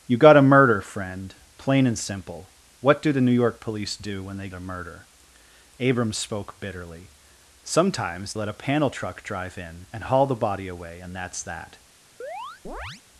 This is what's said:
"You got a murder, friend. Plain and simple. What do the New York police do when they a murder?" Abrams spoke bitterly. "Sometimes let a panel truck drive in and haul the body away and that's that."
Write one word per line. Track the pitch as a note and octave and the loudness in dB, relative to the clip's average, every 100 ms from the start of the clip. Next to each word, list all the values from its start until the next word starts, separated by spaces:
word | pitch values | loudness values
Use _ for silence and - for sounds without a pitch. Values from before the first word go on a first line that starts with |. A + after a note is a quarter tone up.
| - | 0
"You | A#2+ | 8
got | D3+ D3 | 10 10
a | |
murder, | C3+ C#3 C3 G2+ | 10 8 8 4
friend. | - G#2 F#2 F#2 F#2+ - - - | -2 -10 -10 -10 -14 -16 -20 -8
Plain | - C3+ C3 | 0 2 2
and | A2 | 0
simple. | - G2 F2+ E2+ - _ _ _ | -6 -8 -10 -16 -18 _ _ _
What | C3 D3 | 2 2
do | D#3 | 2
the | C#3 | 2
New | B2+ | 4
York | A#2+ A#2 G#2+ | 4 2 0
police | - G#2+ G2+ | -8 -6 -8
do | - G#2 G2 | -8 -8 -8
when | F#2+ G2 | -10 -10
they | G2 | -12
a | F2+ | -12
murder?" | F2+ F2+ E2+ E2+ - _ _ _ _ - _ - | -10 -10 -12 -16 -20 _ _ _ _ -20 _ -2
Abrams | B2 B2 A2+ G#2 | 0 2 0 -4
spoke | - G#2+ G2 - | -6 -8 -8 -12
bitterly. | G2+ F#2 F2 E2 F#2 _ _ _ - _ - | -12 -10 -14 -18 -20 _ _ _ -20 _ -2
"Sometimes | D#3 F#3+ - F#2+ E2+ G2+ | 2 2 0 -6 -6 -8
let | A2 G#2 | -6 -6
a | G#2 | -6
panel | - D3 C3+ | -4 0 0
truck | - F#2+ F2+ | -4 -10 -10
drive | - G2 F#2 F#2+ | -10 -8 -8 -12
in | E2+ E2+ F#2 | -16 -16 -16
and | - | -12
haul | - C3 C#3 | 0 2 2
the | |
body | A#2 A2+ G2 F#2+ | 0 -2 -2 -8
away | F2 E2+ E2+ | -10 -12 -14
and | F2+ F#2 | -12 -10
that's | F2+ - | -10 -10
that." | - D#2+ D#2+ - _ _ _ _ C5 F#5 C6+ C6+ - F4+ - - _ | -10 -12 -14 -20 _ _ _ _ -14 -12 -14 -16 -16 -14 -14 -16 _